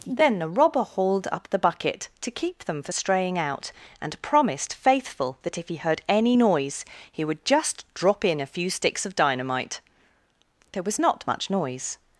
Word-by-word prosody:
Then 255 Hz, -5 st, +3 dB
the 160 Hz, -, -3 dB
robber 280 Hz, -, +4 dB
hauled 190 Hz, -1 st, 0 dB
up -, -, -6 dB
the 195 Hz, -, 0 dB
bucket 190 Hz, -, 0 dB
to -, -, -5 dB
keep 350 Hz, +1 st, -6 dB
them 150 Hz, -6 st, -5 dB
for 180 Hz, -, -9 dB
straying 185 Hz, 0 st, 0 dB
out, 145 Hz, -4 st, -3 dB, 0.3 s
and -, -, -8 dB
promised 295 Hz, 0 st, +2 dB
faithful 260 Hz, -, +1 dB
that 170 Hz, -, -6 dB
if 170 Hz, +1 st, -9 dB
he 170 Hz, -, -5 dB
heard 160 Hz, 0 st, -1 dB
any 235 Hz, +4 st, +4 dB
noise 150 Hz, -, +3 dB, 0.3 s
he 155 Hz, -, -5 dB
would 155 Hz, 0 st, -5 dB
just 295 Hz, +4 st, +2 dB
drop 200 Hz, +3 st, +2 dB
in 155 Hz, -4 st, +2 dB
a 135 Hz, -, -3 dB
few 175 Hz, +6 st, -4 dB
sticks 195 Hz, -, 0 dB
of 190 Hz, -, -8 dB
dynamite. 130 Hz, -2 st, 0 dB, 0.9 s
There 190 Hz, -3 st, -5 dB
was 210 Hz, +8 st, -2 dB
not 335 Hz, -, +2 dB
much -, -, -2 dB
noise. 140 Hz, -10 st, -3 dB
185 Hz, 180 wpm, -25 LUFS, 155-240 Hz, 0.9 s, robber